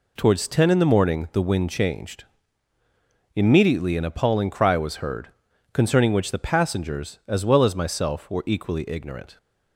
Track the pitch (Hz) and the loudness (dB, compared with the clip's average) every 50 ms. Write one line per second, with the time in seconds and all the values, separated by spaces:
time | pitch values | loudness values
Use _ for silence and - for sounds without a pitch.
0 | _ _ _ - - 113 101 90 - - - 156 160 170 185 180 170 156 120 104 | _ _ _ 0 2 2 2 2 -2 -4 0 2 2 4 4 4 4 4 4 4
1 | 95 90 80 80 82 82 - 101 92 90 98 92 90 87 - - 104 90 71 50 | 4 2 0 -4 -6 -4 -4 -2 0 0 0 0 0 -2 -2 -2 -2 -2 -2 -6
2 | - - - - - _ _ _ _ _ _ _ _ _ _ _ _ _ _ _ | -12 -16 -18 -20 -20 _ _ _ _ _ _ _ _ _ _ _ _ _ _ _
3 | _ _ _ _ _ _ _ 107 101 107 131 185 208 190 131 80 87 92 85 85 | _ _ _ _ _ _ _ 2 4 6 6 6 6 4 2 0 -2 -2 -2 -2
4 | 80 82 - - - 117 113 107 101 95 - - 110 98 90 82 78 76 - - | -4 -4 -4 -2 -2 0 0 0 -2 -4 0 2 2 2 2 2 -2 -4 -8 -8
5 | - 71 65 57 - - _ _ _ _ _ _ _ _ _ - 117 - - 131 | -8 -8 -8 -10 -12 -18 _ _ _ _ _ _ _ _ _ -2 0 2 4 2
6 | 120 113 104 101 95 - - - - - - 165 170 - - 98 82 80 73 71 | 4 4 2 0 -2 -2 -8 -8 -4 -2 0 0 0 -2 -4 -6 -6 -6 -6 -8
7 | 73 - - _ _ - 107 95 98 110 131 143 131 107 87 92 85 82 - - | -8 -10 -14 _ _ -6 -4 -4 2 2 4 4 4 2 0 -2 -6 -4 -4 -4
8 | 90 78 73 73 - - - 90 - - 110 95 - - 85 80 - - 80 82 | -4 -4 -4 -6 -8 -8 -8 -6 -4 -4 -4 -4 -4 -6 -6 -6 -6 -6 -8 -10
9 | - 73 65 60 - - - _ _ _ _ _ _ _ _ | -10 -10 -12 -14 -14 -18 -20 _ _ _ _ _ _ _ _